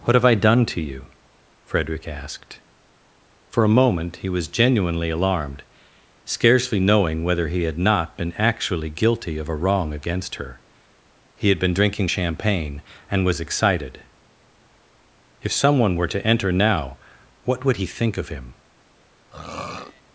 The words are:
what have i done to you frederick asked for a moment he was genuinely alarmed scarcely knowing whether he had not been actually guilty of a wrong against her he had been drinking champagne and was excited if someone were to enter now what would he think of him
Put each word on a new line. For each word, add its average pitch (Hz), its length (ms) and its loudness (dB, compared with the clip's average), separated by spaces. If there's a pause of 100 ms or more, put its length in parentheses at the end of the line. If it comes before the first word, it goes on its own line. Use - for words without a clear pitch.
what 117 100 4
have 117 100 4
i 123 80 6
done 110 320 4
to - 160 -6
you 67 240 -8 (580)
frederick 80 440 -4
asked 71 520 -12 (920)
for 117 120 2
a 107 160 4
moment 90 360 2
he - 140 -8
was 90 180 -2
genuinely 87 640 0
alarmed 80 500 -2 (640)
scarcely 120 540 2
knowing 92 440 2
whether 85 260 0
he 87 140 -2
had 78 140 -2
not 90 400 0
been 85 220 -4
actually 95 500 -2
guilty 95 480 -2
of 76 100 -6
a 80 80 -4
wrong 85 380 0
against 85 420 -6
her 65 240 -12 (760)
he 104 140 0
had 92 100 2
been 90 160 2
drinking 101 320 2
champagne 82 760 -2 (300)
and 95 140 2
was 87 160 0
excited 82 600 -2 (1400)
if 107 80 -4
someone 123 460 2
were 85 100 0
to 101 180 -6
enter 107 280 2
now 90 440 0 (460)
what 127 220 -2
would 131 120 2
he 95 120 -4
think 117 300 -2
of 87 120 -6
him 64 240 -12 (1600)